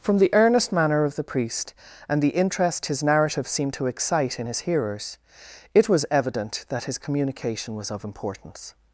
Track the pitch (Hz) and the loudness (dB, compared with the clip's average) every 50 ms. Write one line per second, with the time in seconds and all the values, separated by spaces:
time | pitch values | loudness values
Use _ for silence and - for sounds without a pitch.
0 | - - 202 196 190 - - 214 220 226 240 247 233 - 196 170 160 151 151 151 | 2 2 4 4 4 6 6 6 6 6 6 4 2 2 2 2 2 4 4 2
1 | 151 143 147 - 143 - - 135 117 117 - - - - _ _ - - - - | 2 2 0 -4 -6 -2 -2 -2 -2 -2 -4 -8 -10 -10 _ _ -20 -20 -20 -18
2 | - - 147 147 143 143 - 170 185 190 - - 185 175 165 - - - 147 131 | -4 -2 0 2 2 2 2 2 0 0 2 0 0 0 0 -4 -4 -4 -4 0
3 | 151 147 151 151 151 151 - 151 131 - - - 143 139 135 - 139 127 123 - | 2 2 4 4 2 2 0 -4 -4 -4 -4 -2 -2 -4 -2 -2 -4 -4 -2 -4
4 | - - 175 160 139 123 - - 117 120 113 - - 175 170 151 117 104 104 107 | -4 -2 0 0 0 -2 -2 -6 -6 -6 -6 -6 -4 -2 0 0 0 -2 -4 -6
5 | - - - _ _ _ _ - - - - - - - _ 202 - - 196 156 | -10 -12 -14 _ _ _ _ -20 -20 -20 -20 -20 -20 2 _ 4 6 6 4 0
6 | 143 - 151 143 127 131 127 120 104 107 - - - _ 135 120 - - 127 - | 0 0 0 0 0 0 -4 -4 -6 -6 -8 -12 -10 _ -8 -6 -6 -6 -8 -8
7 | - - 143 143 139 135 131 - - 120 113 - - - 110 107 101 - 107 101 | -6 -4 -2 -2 -2 -2 -4 -4 -6 -6 -4 -6 -8 -8 -8 -8 -8 -8 -8 -8
8 | - 104 95 - - 104 95 - - 78 - - - - - _ _ _ | -8 -12 -10 -6 -6 -6 -6 -8 -14 -18 -18 -16 -18 -20 -20 _ _ _